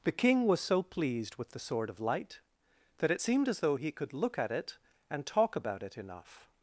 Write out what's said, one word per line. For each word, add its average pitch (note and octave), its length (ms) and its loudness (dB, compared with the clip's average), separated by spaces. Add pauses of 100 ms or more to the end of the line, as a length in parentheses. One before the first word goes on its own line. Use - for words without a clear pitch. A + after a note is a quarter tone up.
The F3 80 2
king B3 360 4
was F#3 120 4
so F#3 220 2
pleased B2+ 540 -4
with - 160 -10
the A#2 80 -12
Sword A2+ 300 -2
of G2 100 -14
Light A2+ 400 -2 (600)
that D#3 120 2
it F3 100 0
seemed C4 300 2
as - 120 -2
though D3 160 2
he C#3+ 140 -4
could - 220 -8
look F3+ 260 -2
at A2 120 0
it C#3+ 260 -6 (340)
and D3 140 -4
talk - 320 4
about G2 260 -4
it G2 140 -10
enough. F#2+ 520 -14 (140)